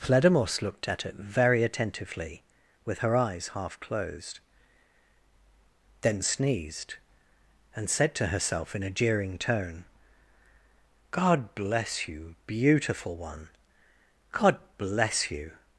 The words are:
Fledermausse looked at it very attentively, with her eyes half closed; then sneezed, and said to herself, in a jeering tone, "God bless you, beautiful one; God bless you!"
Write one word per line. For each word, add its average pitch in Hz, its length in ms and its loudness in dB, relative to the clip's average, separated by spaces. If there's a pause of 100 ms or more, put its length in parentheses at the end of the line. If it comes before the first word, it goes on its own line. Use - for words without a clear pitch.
Fledermausse 139 600 4
looked - 240 -6
at 98 180 -4
it - 100 -8
very 117 480 4
attentively, 95 800 -4 (440)
with 107 140 -4
her 117 180 2
eyes 101 320 -2
half 95 320 -8
closed; 85 580 -6 (1600)
then 104 200 2
sneezed, 101 760 -2 (800)
and 107 140 -6
said 151 260 2
to 104 120 0
herself, 85 460 -2
in 101 80 -4
a 95 80 -4
jeering 101 480 0
tone, 87 460 -4 (1300)
"God 170 420 2
bless 107 540 -2
you, 82 280 -12 (100)
beautiful 113 720 2
one; 78 320 -12 (800)
God - 260 6 (200)
bless 104 520 0
you!" 78 220 -8 (260)